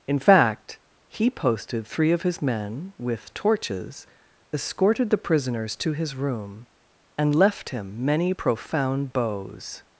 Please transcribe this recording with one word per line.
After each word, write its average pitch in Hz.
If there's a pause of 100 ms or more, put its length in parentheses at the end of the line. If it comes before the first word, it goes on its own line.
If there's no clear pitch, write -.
In 143
fact, 131 (280)
he 226
posted 113
three 160
of 170
his 180
men, 120
with 120
torches, 135 (460)
escorted 208
the 208
prisoners 123
to 156
his 147
room, 117 (500)
and 147
left 190
him 110
many 165
profound 135
bows. 107 (160)